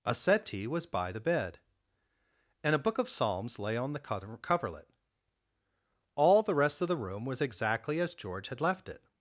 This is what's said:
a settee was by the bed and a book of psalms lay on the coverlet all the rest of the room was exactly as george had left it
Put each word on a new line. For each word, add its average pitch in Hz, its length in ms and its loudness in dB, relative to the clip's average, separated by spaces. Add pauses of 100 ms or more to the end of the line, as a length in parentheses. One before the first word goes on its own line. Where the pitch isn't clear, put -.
a 113 120 0
settee 180 500 0
was 160 220 -4
by 90 240 -2
the 101 100 -6
bed 113 400 -2 (1040)
and 147 100 4
a 151 60 4
book 220 200 0
of 240 100 -2
psalms 104 500 0
lay 107 160 0
on 127 160 -2
the 110 480 -8
coverlet 92 520 -2 (1300)
all 180 280 8
the 202 120 0
rest 147 280 2
of 175 60 -2
the 175 80 0
room 104 280 -6
was 131 160 -4
exactly 117 580 -2
as 175 140 -2
george 98 360 -8
had 131 120 -8
left 185 280 -2
it - 180 -16 (140)